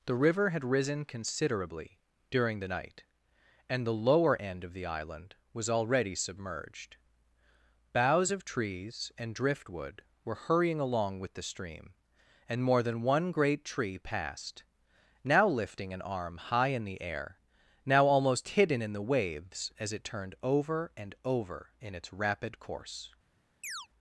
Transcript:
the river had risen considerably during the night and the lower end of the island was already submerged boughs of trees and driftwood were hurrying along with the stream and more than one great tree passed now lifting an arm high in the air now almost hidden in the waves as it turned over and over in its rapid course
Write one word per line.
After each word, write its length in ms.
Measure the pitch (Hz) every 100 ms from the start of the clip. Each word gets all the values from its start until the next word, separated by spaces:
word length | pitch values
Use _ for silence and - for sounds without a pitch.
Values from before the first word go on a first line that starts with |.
| -
the 80 |
river 340 | 123 151 180 202
had 140 | 165
risen 420 | 127 135 135 147
considerably 920 | 151 120 110 - 151 107 87 82 78 _ _ _ _
during 280 | 127 117 107
the 80 | 95
night 360 | 90 - - _ _ _ _ _ _ -
and 160 | 127
the 180 | 117 110
lower 360 | 113 156 165 120
end 220 | 98 92
of 100 | 90
the 120 | 95
island 500 | 87 80 78 78 95 - _
was 160 | 120 110
already 460 | 117 110 127 98
submerged 800 | 90 - 95 95 80 - - - - _ _ _ _ _ _ _ _ _
boughs 380 | 123 127 165 185
of 120 | 196
trees 680 | - - 107 90 101 - -
and 200 | - 117
driftwood 680 | 107 135 143 - 85 69 - _ _
were 240 | - 110 -
hurrying 300 | 165 170 156
along 400 | 131 117 98 95
with 160 | 95
the 80 | -
stream 500 | - - 90 78 - _ _ _ _ _ -
and 140 | 120
more 180 | 127 123
than 220 | 117 113
one 280 | 120 147 180
great 320 | 156 143 147
tree 360 | - - 104 92
passed 640 | - 104 76 71 - - _ _ _ _ _ _
now 240 | 127 160 208
lifting 460 | 127 98 - 98
an 80 | 92
arm 360 | 92 95 87 85
high 320 | - 120 131
in 140 | 127
the 160 | 104 92
air 400 | 87 76 69 - _ _ _ _
now 220 | 135 139 139
almost 420 | 139 135 127 -
hidden 320 | - 190 127
in 120 | 107
the 100 | 104
waves 680 | 104 135 92 76 92 - - -
as 160 | 107
it 100 | 104
turned 300 | - 110 95 -
over 500 | 127 143 147 160 165 -
and 160 | 101 -
over 500 | 127 127 95 80 - _
in 140 | 107
its 180 | 90 -
rapid 480 | 92 104 101 113 -
course 540 | - 87 - - - _ _ _ _ _ 880 - 932 _